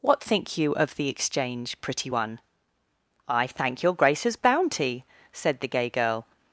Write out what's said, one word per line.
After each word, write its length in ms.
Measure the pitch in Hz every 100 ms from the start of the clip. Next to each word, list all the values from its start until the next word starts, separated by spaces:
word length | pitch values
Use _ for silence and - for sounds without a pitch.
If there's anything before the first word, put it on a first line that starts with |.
What 200 | 254 -
think 340 | - 214 - -
you 160 | 151
of 220 | 143 151
the 140 | - 143
exchange, 680 | - - 151 127 123 120 -
pretty 300 | - 127 143
one?" 320 | 123 110 117 _ _ _ _ _ _ _ _ -
"I 200 | 120 123
thank 360 | - 131 127
your 100 | 175
grace's 440 | 180 139 147 240 220
bounty," 680 | 247 285 359 - 135 123 - _ _
said 260 | - 170 131
the 80 | 131
gay 220 | 127 120
girl. 360 | 127 117 113 - _ _